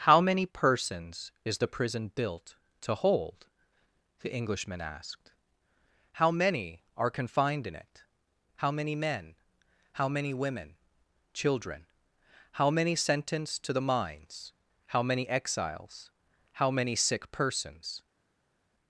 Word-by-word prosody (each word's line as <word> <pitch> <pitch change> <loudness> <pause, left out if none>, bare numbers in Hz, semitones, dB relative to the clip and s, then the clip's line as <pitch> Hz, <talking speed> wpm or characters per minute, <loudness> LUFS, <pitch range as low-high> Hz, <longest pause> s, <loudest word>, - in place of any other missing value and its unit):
"How 155 0 +12
many 185 +1 +3
persons 95 - 0
is 110 -3 -1
the 120 - +3
prison 115 -2 -3
built 85 -3 -5 0.3
to - - -1
hold?" - - +1 0.8
the - - -6
Englishman 105 -6 -4
asked. 75 -2 -10 0.8
"How 160 0 +5
many 165 - +1 0.2
are 120 +1 +2
confined 140 +1 0
in 95 - -9
it? - - -18 0.5
How 140 -1 +1
many 150 +1 -2
men? 140 - -3 0.6
How 135 -1 0
many 145 0 -1
women? 125 - -4 0.6
Children? 115 - -1 0.7
How 140 0 +4
many 165 +2 +3
sentenced 150 0 0
to 140 - -1
the 130 - +2
mines? 115 - -3 0.3
How 120 - +1
many 125 0 0
exiles? 130 +1 -3 0.4
How 135 -1 +2
many 125 -2 +1
sick - - +2
persons?" 80 +3 -2
130 Hz, 120 wpm, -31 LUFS, 100-145 Hz, 0.8 s, How